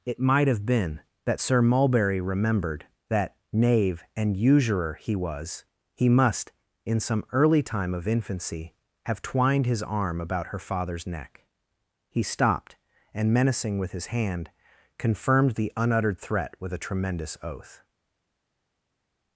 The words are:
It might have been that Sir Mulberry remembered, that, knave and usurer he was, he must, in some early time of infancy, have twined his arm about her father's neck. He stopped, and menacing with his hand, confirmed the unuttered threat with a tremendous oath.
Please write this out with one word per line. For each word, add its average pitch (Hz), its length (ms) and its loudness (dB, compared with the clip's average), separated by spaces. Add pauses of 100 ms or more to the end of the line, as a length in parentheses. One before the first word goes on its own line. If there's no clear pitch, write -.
It 123 160 -6
might 135 280 4
have 107 180 0
been 101 360 0 (240)
that 113 160 -2
Sir 127 220 2
Mulberry 117 600 4
remembered, 95 640 0 (240)
that, 104 260 0 (160)
knave 107 520 2 (120)
and 104 220 0
usurer 110 560 2
he 107 220 -4
was, 82 500 -6 (300)
he 123 120 2
must, 135 440 2 (340)
in 113 140 0
some 107 320 -2
early 151 320 4
time 92 320 -4
of 87 120 -4
infancy, 90 680 -4 (300)
have 113 180 -4
twined 131 420 0
his 117 160 -2
arm 90 400 -2
about 85 260 -4
her 95 120 -8
father's 90 480 -6
neck. 80 380 -10 (640)
He 117 140 -4
stopped, - 540 -2 (360)
and 110 220 2
menacing 120 460 2
with 92 100 -2
his 90 180 -8
hand, 98 440 -4 (460)
confirmed 131 580 2
the 107 200 -2
unuttered 113 460 0
threat 95 400 -4
with 90 140 -6
a 87 60 -6
tremendous 92 680 -4
oath. - 400 -12 (1500)